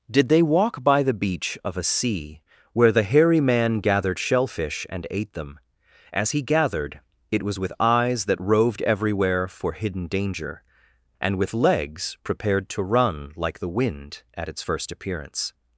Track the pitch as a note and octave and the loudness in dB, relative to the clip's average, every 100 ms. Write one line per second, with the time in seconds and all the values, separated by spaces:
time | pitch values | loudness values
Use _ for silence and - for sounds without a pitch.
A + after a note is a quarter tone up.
0 | - A#2 B2+ D#3+ E3 D#3+ A3+ D#3 C3 C#3 | 2 2 4 4 6 4 2 0 2 4
1 | C3+ G#2+ G2+ F2+ - - - F2 E2 - | 2 0 -2 -2 -6 -6 -6 -4 -2 -2
2 | B2 F#2+ D2 D#2 _ _ _ A2+ A#2 A2 | -2 -4 -6 -16 _ _ _ 4 4 4
3 | G2+ C#3+ E3 E3 C3+ A#2+ A#2 A2 G#2 G2+ | 4 4 6 4 4 4 2 2 2 2
4 | G2 F#2 - B2+ B2+ - D2+ - - F2+ | 0 -2 0 0 0 -2 -6 -4 -6 -6
5 | E2+ G2 G#2+ - D2 D2 _ _ _ _ | -4 -6 -6 -8 -10 -12 _ _ _ _
6 | - F#2+ G#2+ D3 B2 D#3 D3 E2+ C#2+ - | -8 -4 -2 -2 0 0 2 -2 -6 -10
7 | _ _ _ G#2+ G2+ G2 F#2 - A2+ A#2+ | _ _ _ -2 -2 -4 -4 0 2 4
8 | B2 A#2+ G2+ F#2+ F#2+ G#2+ A#2 G#2+ - G2+ | 2 0 0 0 2 4 4 2 -2 0
9 | G#2+ G2 F#2+ F2+ F#2 - E2+ D2+ G#2+ F#2 | 0 2 2 0 -2 -4 -6 -4 -4 -4
10 | E2+ F#2+ G2 E2+ D2 - _ _ _ _ | -4 -2 -2 -6 -8 -10 _ _ _ _
11 | _ _ F#2+ F#2+ G2 A2+ D#3+ B2+ D2 D#2+ | _ _ -2 0 -2 2 2 2 -4 -8
12 | - - - F#2 G#2+ G2 F#2+ - F#2+ A#2+ | -12 -10 -6 -4 0 0 -2 -6 0 2
13 | A#2+ D2+ C#2+ D#2+ E2 - F#2 F#2 B2+ D2 | 0 -2 -10 -6 -6 -4 -4 -2 -2 -4
14 | C#2+ - _ - D#2+ D#2 - D#2+ - E2 | -14 -18 _ -10 -8 -8 -6 -6 -6 -10
15 | G2 E2+ C#2+ - - _ _ | -8 -8 -8 -10 -10 _ _